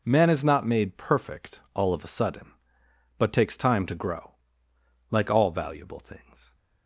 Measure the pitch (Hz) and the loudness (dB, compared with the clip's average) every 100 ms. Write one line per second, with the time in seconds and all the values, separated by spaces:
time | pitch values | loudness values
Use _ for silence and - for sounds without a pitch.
0 | - 143 170 151 147 135 113 117 98 - | 2 4 4 4 2 2 2 0 0 -6
1 | - 147 - 78 - - _ - 95 85 | -2 -2 -2 -16 -16 -20 _ -2 0 0
2 | 85 - 110 - - _ _ _ _ _ | -4 -4 -4 -4 -20 _ _ _ _ _
3 | _ _ 110 - 107 - 131 110 90 85 | _ _ 0 2 0 0 0 0 -2 -6
4 | 95 82 - _ _ _ _ _ _ _ | -6 -8 -12 _ _ _ _ _ _ _
5 | _ 110 104 110 98 85 76 78 87 - | _ -2 2 2 2 -2 -8 -12 -16 -18
6 | - - _ - - _ _ _ | -18 -20 _ -20 -20 _ _ _